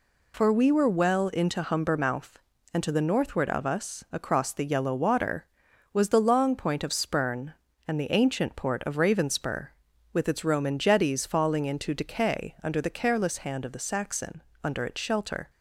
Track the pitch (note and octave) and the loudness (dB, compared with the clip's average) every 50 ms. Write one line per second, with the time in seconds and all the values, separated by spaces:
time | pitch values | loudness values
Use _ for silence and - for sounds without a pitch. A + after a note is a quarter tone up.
0 | _ _ _ _ _ _ - - A3 G#3+ G#3+ A3+ B3+ C#4 D4 D4+ D4 B3 F#3 E3+ | _ _ _ _ _ _ -2 2 2 4 6 6 6 6 6 6 4 4 4 4
1 | F3 F3+ F#3 F#3+ G3 F#3+ - - E3+ F3 - F3+ D#3 - E3 D#3+ D#3+ E3 D#3+ D3+ | 4 4 4 2 0 0 0 0 0 0 0 -2 -2 0 0 0 2 0 0 0
2 | C#3+ C3 B2+ C3+ - - _ - _ _ _ _ _ _ - E3+ - E3 D3+ D#3 | 0 -2 -2 -4 -8 -14 _ -20 _ _ _ _ _ _ -4 -2 -2 0 0 2
3 | D3+ D#3+ F#3+ B3 C#4+ - - F3 C#3+ - - - C#3+ C3+ D3 G#3 - - - - | 2 4 2 2 0 0 0 0 0 0 0 -2 0 -2 -2 -2 -4 -10 -12 -14
4 | - _ - E3 - - E3 C3+ C3 - - - C#3+ C#3+ D3 C3+ C3+ C3+ C3 C3 | -14 _ -10 -10 -2 0 0 0 0 -2 -4 -6 -2 0 0 0 0 0 -2 0
5 | D3 G3+ B3 B3 - - - - - _ _ _ _ _ _ _ _ _ _ G3+ | 2 2 2 2 0 -2 -4 -6 -8 _ _ _ _ _ _ _ _ _ _ 0
6 | G#3 G3+ - A3+ G#3+ A3+ A#3+ B3+ C4+ C4+ B3+ - - E3+ D3 D3 - D3 - - | 2 4 4 4 6 4 4 4 4 2 0 0 -2 -2 -2 -2 -4 -4 -4 -4
7 | - _ - D3 C3+ B2+ B2 B2 C3 D#3 - _ _ _ _ _ _ - D#3 D3+ | -4 _ 0 0 0 0 -2 -4 -8 -10 -14 _ _ _ _ _ _ -4 -4 -2
8 | C#3+ - - G3+ B3 C4 - - E3+ - - - - C3+ B2 - - - C#3+ D3 | -2 0 2 4 4 4 2 0 -2 -4 -4 -4 -2 -2 -2 -2 -4 -4 0 2
9 | E3 F#3+ A3 G3+ D3+ C#3 - - - C3 - - D3 - _ _ _ _ _ _ | 2 2 4 2 0 0 -2 -4 -4 -4 -6 -6 -8 -14 _ _ _ _ _ _
10 | _ _ - F3 D#3 - D3+ - - D#3+ D#3 D3 C#3+ C#3 C#3 C#3 - G3+ G#3 G#3 | _ _ -2 -2 0 0 -2 -2 0 0 0 2 0 -2 -2 0 4 4 4 4
11 | E3+ C#3+ C3+ C3 - - - D#3+ D#3 D#3 D#3 D3+ D3 C#3 C#3+ C#3+ - - D3 - | 4 2 0 -2 -4 -2 0 2 2 2 2 0 0 -2 -4 -4 -4 -6 -4 -4
12 | D3 - - - A3+ G#3 - - - - - - - D#3 D#3 D#3 D3 F3 - - | -6 -8 -2 -2 0 0 0 -4 -6 -12 -14 -8 -6 -2 -2 -2 -2 -4 -6 -2
13 | - A#3+ A#3+ A3+ G3 E3+ - - - C#3+ C3+ C3+ B2+ B2 C3 B2 - - - G3+ | 0 0 0 2 0 -2 -2 -4 -8 -6 -6 -6 -6 -8 -10 -10 -8 -6 -4 -6
14 | G3+ - - - - - - D#3 _ _ _ _ - D3+ C3+ - B2 - - - | -6 -6 -8 -8 -8 -10 -12 -18 _ _ _ _ -6 -6 -4 -4 -6 -6 -6 -8
15 | - - A3+ G#3+ G3+ - - - - - _ _ | -4 -2 -2 -2 -2 -4 -8 -8 -8 -12 _ _